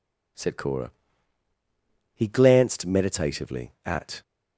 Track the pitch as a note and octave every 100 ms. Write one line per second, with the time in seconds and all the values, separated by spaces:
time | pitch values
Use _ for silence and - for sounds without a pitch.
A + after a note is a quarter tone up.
0 | _ _ _ - F2 - C#2+ C2 A#1+ _
1 | _ _ _ _ _ _ _ _ _ _
2 | _ _ A2 A#2+ C3 B2+ B2 - F2+ F#2+
3 | F#2+ - D#2 C#2 - B1+ A#1+ _ - D#2+
4 | - - _ _ _